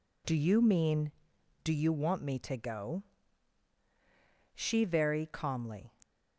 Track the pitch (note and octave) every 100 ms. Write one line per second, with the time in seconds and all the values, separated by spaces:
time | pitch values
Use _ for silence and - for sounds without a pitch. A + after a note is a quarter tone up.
0 | _ _ - D#3+ D#3 G#3+ A#3 F3+ D#3+ D#3
1 | D3+ _ _ _ _ _ D#3+ D#3 D#3+ D#3
2 | D3+ F#3 C#3+ C3 - B2+ A#2+ A2 G#2 F3+
3 | - _ _ _ _ _ _ _ _ _
4 | _ _ _ _ _ - - A3+ G#3 E3
5 | D3+ D3+ D#3 - D3 C3 A#2 G#2 A#2 _
6 | - _ _